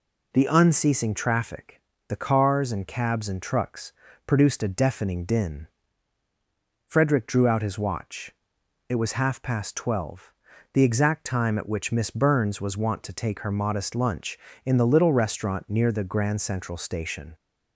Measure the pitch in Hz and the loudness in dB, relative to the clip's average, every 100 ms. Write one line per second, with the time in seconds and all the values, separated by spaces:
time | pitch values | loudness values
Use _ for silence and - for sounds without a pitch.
0 | _ _ _ 131 135 160 175 156 147 135 | _ _ _ 0 4 6 6 6 2 0
1 | 113 101 - 117 110 - - _ _ _ | -2 -2 -2 -2 -4 -12 -16 _ _ _
2 | _ 107 - 135 135 139 131 104 92 123 | _ -8 0 2 4 2 -2 -4 -6 -4
3 | 120 117 104 95 - 123 - - - _ | -2 -2 -4 -8 -2 -2 -2 -8 -18 _
4 | - - - 139 143 - 107 92 131 - | -20 -20 0 4 4 2 -4 0 0 0
5 | 101 87 87 113 90 73 76 _ _ _ | -4 -4 0 0 0 -6 -14 _ _ _
6 | _ _ _ _ _ _ _ _ _ 160 | _ _ _ _ _ _ _ _ _ 2
7 | 160 143 - 127 123 110 104 95 104 87 | 4 2 2 2 4 2 -2 -2 -4 -4
8 | - - - _ _ _ _ _ _ 123 | -8 -18 -18 _ _ _ _ _ _ -2
9 | 110 123 135 123 - 113 101 - - 107 | -2 0 -2 -2 -4 -4 -4 -6 -4 -4
10 | 82 85 - _ _ - _ 135 131 113 | -4 -12 -20 _ _ -20 _ 2 4 4
11 | 147 156 - 123 113 107 - 104 - 117 | 0 0 -4 -2 0 -2 -4 -6 -2 -2
12 | 107 113 139 139 104 101 98 98 110 98 | -2 0 2 4 0 -2 -4 -2 -2 -2
13 | - - 113 101 104 101 104 104 - 120 | -8 -6 -6 -4 -4 -2 -2 -2 -4 -2
14 | 123 80 - - - - - 127 120 151 | -2 -2 -8 -14 -20 -10 0 2 6 6
15 | 175 131 107 - 101 95 - 107 117 107 | 6 4 0 -2 -4 -4 -2 0 2 0
16 | 92 107 104 104 - 95 - 85 - 87 | -2 -2 0 -2 -4 -6 -6 -10 -6 -6
17 | 80 - 76 78 _ _ _ | -6 -10 -14 -18 _ _ _